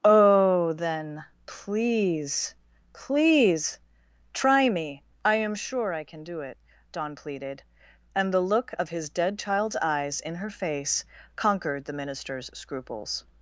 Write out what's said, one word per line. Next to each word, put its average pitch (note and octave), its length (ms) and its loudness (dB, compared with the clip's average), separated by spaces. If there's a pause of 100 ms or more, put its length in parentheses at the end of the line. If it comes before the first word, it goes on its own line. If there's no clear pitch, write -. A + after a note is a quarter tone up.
"Oh, G3 680 8
then, D#3 520 -4 (200)
please, G3+ 1080 -2 (360)
please, C#4 840 2 (560)
try C4+ 340 4
me! D#3 360 -4 (200)
I G#3+ 120 4
am G#3+ 180 -2
sure G#3 400 -4
I D#3 100 -6
can D#3 200 -16
do E3+ 180 -10
it," C3 160 -10 (340)
Dawn D3+ 240 -6
pleaded, C#3 460 -10 (540)
and F#3+ 180 2
the F#3 80 4
look G#3 360 0
of E3+ 120 -4
his D#3+ 200 -6
dead F#3+ 280 -2
child's G#3 380 -2
eyes C#3+ 460 -2
in E3 140 -8
her G3 140 -8
face D3 540 -4 (320)
conquered D#3+ 480 -2
the D3 80 -8
minister's C#3 640 -8
scruples. - 680 -10 (180)